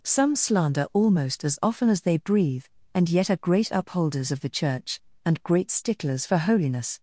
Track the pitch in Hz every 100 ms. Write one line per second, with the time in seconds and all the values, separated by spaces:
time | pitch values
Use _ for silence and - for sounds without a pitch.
0 | - - 277 294 - 202 156 143 147 202
1 | 220 175 131 - 147 147 214 233 233 196
2 | 180 165 - 208 160 127 - - - 185
3 | 170 175 190 185 - 185 220 190 - 185
4 | 160 139 131 139 139 - 151 127 - -
5 | - - 170 165 - 175 190 - - 214
6 | 143 131 - 175 165 226 143 123 120 -